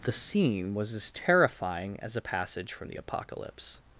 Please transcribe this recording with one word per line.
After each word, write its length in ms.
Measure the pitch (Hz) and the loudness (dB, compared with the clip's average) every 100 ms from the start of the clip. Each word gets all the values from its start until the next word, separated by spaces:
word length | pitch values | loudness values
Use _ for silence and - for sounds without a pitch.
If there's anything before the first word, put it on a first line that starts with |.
The 80 | - | 0
scene 600 | - - 208 160 98 92 | 0 2 4 4 2 0
was 200 | 101 107 | -2 -2
as 180 | 110 - | -2 -4
terrifying 840 | - - 180 147 - 92 87 95 101 | -2 4 6 6 4 -4 -2 -6 -6
as 160 | 110 113 | -4 -6
a 40 | |
passage 520 | - 92 90 - 90 | -2 -4 -2 -6 -8
from 180 | - - | -10 -10
the 100 | - | -10
Apocalypse." 840 | - 85 - - - - - - - | -6 -6 -6 -10 -10 -10 -10 -10 -16